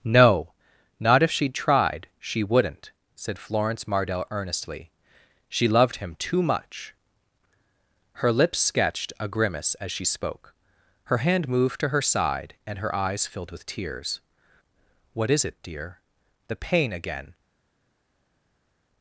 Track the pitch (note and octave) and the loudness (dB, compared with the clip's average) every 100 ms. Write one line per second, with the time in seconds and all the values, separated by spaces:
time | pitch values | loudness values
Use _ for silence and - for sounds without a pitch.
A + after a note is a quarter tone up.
0 | A2 A#2+ A#2+ F#2 D2+ _ _ _ _ _ | 4 8 8 8 -2 _ _ _ _ _
1 | A2 C3 D#3+ - C#3 - - C#3 F2+ E2+ | 4 4 4 0 -4 -2 2 4 2 -2
2 | - _ - A2 G2+ B2 G2+ D2+ - _ | -14 _ -6 -4 4 4 2 -6 -20 _
3 | _ - - F#2+ - G#2+ G#2+ A2+ - G2 | _ -12 -10 -10 -4 -2 -2 -4 -2 -2
4 | F#2+ F2+ - G#2 F#2 - - D2+ - _ | 0 -4 -4 -6 -4 -6 -6 -12 -12 _
5 | _ _ _ _ _ - A#2+ A2+ B2 - | _ _ _ _ _ 0 4 6 4 2
6 | F#2 D#2+ - F3+ E3 - - - - _ | -10 -8 -2 0 2 -2 -4 -16 -16 _
7 | _ _ _ _ _ _ _ _ _ _ | _ _ _ _ _ _ _ _ _ _
8 | _ - A#2+ A#2 E3+ - - C3+ F2+ - | _ 0 2 4 2 2 -2 0 0 -2
9 | - - G#2+ G#2+ A2 D#2 - - F#2+ - | -10 -8 -6 0 0 0 -6 -6 -8 -4
10 | F2+ - D#2+ - - _ _ _ _ _ | -4 -4 -6 -8 -18 _ _ _ _ _
11 | - B2 D3 F#3 C3+ B2+ B2+ - C#3+ C#3+ | -2 0 2 0 0 2 0 0 -2 -2
12 | - G#2+ D#2+ C#2 C#2+ - - G2+ G#2 G2 | 0 0 0 -2 -8 -16 -12 -8 -4 -2
13 | F#2+ G2+ - G2+ F2 E2+ - - F2 C2 | -2 -4 -6 -8 -10 -12 -12 -8 -8 -8
14 | - - _ _ _ _ _ _ _ _ | -8 -10 _ _ _ _ _ _ _ _
15 | _ A2+ A2 D3 F2+ - - D2+ E2 - | _ -4 2 2 0 -6 -14 -10 -10 -14
16 | _ _ _ _ _ A2+ - F3 C3+ F2 | _ _ _ _ _ -10 0 0 0 -4
17 | E2+ C#2 C#2 _ _ _ _ _ _ _ | -8 -10 -12 _ _ _ _ _ _ _
18 | _ _ _ _ _ _ _ _ _ _ | _ _ _ _ _ _ _ _ _ _